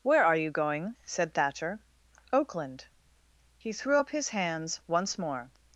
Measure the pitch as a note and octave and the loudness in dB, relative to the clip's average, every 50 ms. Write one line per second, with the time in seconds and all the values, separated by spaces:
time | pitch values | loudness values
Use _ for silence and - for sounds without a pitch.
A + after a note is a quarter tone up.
0 | _ B3+ D4+ D4+ G#3+ E3 D#3+ D#3+ D#3 D#3 D3 D#3+ D3+ D3+ D3 D3+ E3+ G#3 A#3+ _ | _ 4 4 6 6 6 4 4 2 0 0 0 0 0 0 -2 -4 -8 -10 _
1 | _ - - - F3 D#3+ _ E3 D3 C#3 - - D#3+ E3 G3+ A3+ _ _ _ _ | _ -6 -2 -2 -2 0 _ 0 0 0 0 -4 -6 -6 -6 -8 _ _ _ _
2 | _ _ _ - _ _ - C4+ D4+ - - E3+ D3 C3+ C3 B2+ - _ _ _ | _ _ _ -20 _ _ 2 2 2 0 -4 -6 -6 -6 -10 -16 -20 _ _ _
3 | _ _ _ _ _ _ _ _ _ _ _ _ - A3+ G#3 - - C4 C#4+ C#4+ | _ _ _ _ _ _ _ _ _ _ _ _ -8 -8 -8 -6 0 2 2 2
4 | C#4 - - D4+ - - - G#3 F3+ E3+ E3 D#3+ D#3+ E3 - - _ - E3 E3+ | 2 2 -2 -4 -4 -2 -2 -2 -2 -2 -2 -4 -6 -6 -8 -10 _ 0 0 0
5 | F#3+ F#3 - - F3 D#3 C3+ B2+ A#2+ C3+ _ _ _ _ _ | 0 -2 -4 -4 -4 -4 -4 -6 -8 -12 _ _ _ _ _